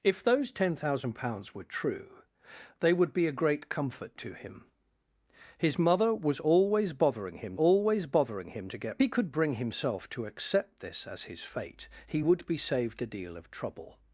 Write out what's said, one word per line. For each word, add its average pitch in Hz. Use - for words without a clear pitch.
If 190
those 254
ten 180
thousand 139
pounds 110
were 98
true -
they 170
would 175
be 170
a 156
great 147
comfort -
to 101
him. -
His 156
mother 180
was 151
always 196
bothering 113
him 95
always 196
bothering 113
him 95
to 104
get 107
he 269
could 175
bring 151
himself 113
to 117
accept -
this -
as 95
his -
fate -
he 156
would 165
be 165
saved 123
a 123
deal 90
of 82
trouble. -